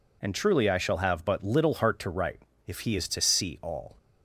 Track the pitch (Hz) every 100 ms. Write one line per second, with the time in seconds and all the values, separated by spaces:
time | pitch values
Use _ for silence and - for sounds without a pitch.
0 | _ _ 101 92 208 165 104 90 - 87
1 | 95 85 - 92 98 135 156 120 110 -
2 | 101 85 82 - _ _ - 90 117 98
3 | - - - - 95 - 85 73 - -
4 | _ _